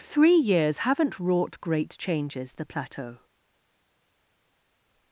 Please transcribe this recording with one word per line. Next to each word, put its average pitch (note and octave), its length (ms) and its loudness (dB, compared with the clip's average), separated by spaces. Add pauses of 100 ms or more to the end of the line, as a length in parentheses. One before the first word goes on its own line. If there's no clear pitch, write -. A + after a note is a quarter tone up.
Three D#4+ 320 4
years F3+ 440 2
haven't C#4 400 0
wrought F3+ 420 -2
great D#3+ 360 -4
changes D3 560 -6
the D#3+ 120 -10
plateau. B2 540 -10 (1900)